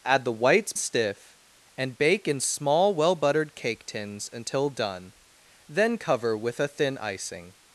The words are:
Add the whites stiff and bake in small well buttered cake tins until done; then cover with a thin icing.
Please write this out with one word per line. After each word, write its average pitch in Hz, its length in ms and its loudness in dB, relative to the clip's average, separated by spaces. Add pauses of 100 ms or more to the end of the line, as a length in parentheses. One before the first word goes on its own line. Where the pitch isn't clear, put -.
Add 131 220 4
the 127 60 2
whites 131 460 4
stiff - 600 -2 (380)
and 131 200 -4
bake 175 320 2
in 139 120 -2
small 160 540 2
well 165 200 4
buttered 151 400 0
cake 113 320 -4
tins 104 460 -8
until 135 360 -2
done; 95 460 -6 (540)
then 214 280 2
cover 117 400 0
with 117 240 -4
a 147 80 0
thin 135 300 -2
icing. 92 560 -10 (200)